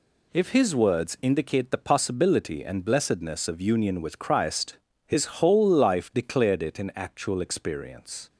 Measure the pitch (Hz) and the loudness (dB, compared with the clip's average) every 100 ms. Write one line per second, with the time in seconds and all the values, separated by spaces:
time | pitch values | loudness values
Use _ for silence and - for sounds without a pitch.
0 | _ _ _ 165 185 254 247 139 107 85 | _ _ _ -2 2 2 2 4 4 4
1 | 82 - 131 139 147 135 127 - - 143 | -2 -2 0 0 2 -2 0 -4 2 0
2 | - 123 180 135 - 73 67 95 92 135 | 2 0 2 2 0 -10 -6 -6 0 0
3 | - 101 82 78 - 85 98 113 104 90 | 0 -4 -4 -6 -6 -2 0 0 0 -2
4 | 78 - - 143 80 - - - _ _ | -6 -10 -2 0 0 -4 -8 -12 _ _
5 | _ 117 - - 170 214 202 165 110 92 | _ -2 -2 0 4 4 4 4 4 2
6 | - 123 - 139 110 90 80 - 98 98 | -2 -6 -2 2 2 2 -2 -6 -8 -8
7 | 92 - - 92 87 - 92 73 64 64 | -10 -8 -4 -4 -4 -6 -6 -6 -8 -16
8 | - - - | -14 -16 -14